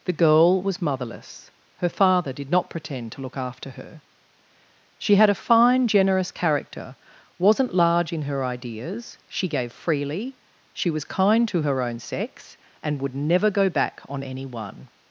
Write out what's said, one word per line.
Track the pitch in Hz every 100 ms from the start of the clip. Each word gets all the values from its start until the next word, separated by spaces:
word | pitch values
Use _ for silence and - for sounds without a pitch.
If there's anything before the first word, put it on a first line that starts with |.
The | -
girl | 160 160 156 175 185
was | 190 185
motherless, | 165 131 120 110 - - - _ _ _
her | 175
father | - 190 180 147
did | 131 135
not | 175 -
pretend | 165 - 131 117
to | -
look | 131 139
after | 127 - 139
her. | 131 - 151 _ _ _ _ _ _ _ _ _ _
She | -
had | 202 208
a |
fine | 196 - 233 240 254 247
generous | 202 190 190 180
character, | - 175 143 143 - 98 135 _ - _ _
wasn't | 185 214 254
large | 185 170 170 165
in | 160
her | 143 139
ideas, | 131 123 120 110 135 220 - - _
she | - 175
gave | 139 120
freely, | - - 147 143 165 254 - _ _ _
she | - 175
was | 151
kind | - - 190 226 233
to | 175
her | 147 135
own | 123 117
sex, | - 135 226 - - - _ _
and | 156 147
would | 135
never | 131 147 175 208
go | 202 196
back | 147 123 - -
on | 139
any | 131 131
one. | 135 120 101 - 127 _ _